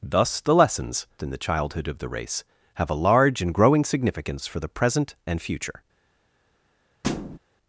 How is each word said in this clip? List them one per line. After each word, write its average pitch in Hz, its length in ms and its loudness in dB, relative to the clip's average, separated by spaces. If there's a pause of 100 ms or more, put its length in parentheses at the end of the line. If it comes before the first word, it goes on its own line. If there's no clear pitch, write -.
Thus 95 400 0
the 151 140 2
lessons, 117 500 2 (160)
in 71 100 -6
the 67 60 -6
childhood 76 500 -2
of 73 120 -8
the 64 100 -8
race, 58 360 -8 (300)
have 85 140 -2
a 78 60 0
large 117 460 4
and 87 120 0
growing 131 300 6
significance 95 640 -4
for - 120 -8
the 78 100 -6
present 135 460 0 (100)
and 85 160 -4
future. - 420 -8 (1900)